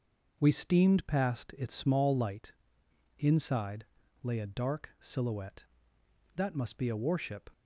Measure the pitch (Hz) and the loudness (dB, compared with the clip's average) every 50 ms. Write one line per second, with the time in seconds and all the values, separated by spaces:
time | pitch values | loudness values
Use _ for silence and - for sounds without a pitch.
0 | _ _ _ _ _ _ _ _ 147 147 - - - _ 180 175 185 190 190 185 | _ _ _ _ _ _ _ _ 2 4 4 2 0 _ 4 6 6 6 4 4
1 | - - 151 139 131 123 123 - - - - - 131 - - - - 139 135 135 | 2 0 0 2 2 0 -2 -4 -8 -14 -8 -8 -6 -4 -4 0 2 2 2 4
2 | 139 139 139 127 117 101 98 104 - - _ _ _ _ _ _ _ _ _ _ | 2 2 2 2 0 -2 -4 -10 -14 -20 _ _ _ _ _ _ _ _ _ _
3 | _ _ _ - 143 147 156 160 - - 139 117 104 101 104 110 - _ _ _ | _ _ _ 0 2 4 4 4 4 2 0 -2 -2 -4 -8 -10 -14 _ _ _
4 | _ _ _ _ - 120 120 113 107 101 98 - 123 131 147 151 - - _ _ | _ _ _ _ -6 -4 -4 -4 -4 -6 -6 -4 -4 -4 -4 -6 -8 -18 _ _
5 | - - - 135 123 120 110 101 95 98 _ - - _ _ _ _ _ _ _ | -14 -8 -4 -2 -2 -2 -4 -4 -8 -10 _ -18 -20 _ _ _ _ _ _ _
6 | _ _ _ _ _ _ _ - 185 202 170 147 123 - - - 131 120 113 107 | _ _ _ _ _ _ _ -4 -4 -4 -2 -4 -6 -6 -4 -4 -4 -4 -2 -2
7 | 113 147 180 165 - - 104 101 _ - - _ _ | -2 -2 -2 -2 -4 -8 -12 -12 _ -18 -20 _ _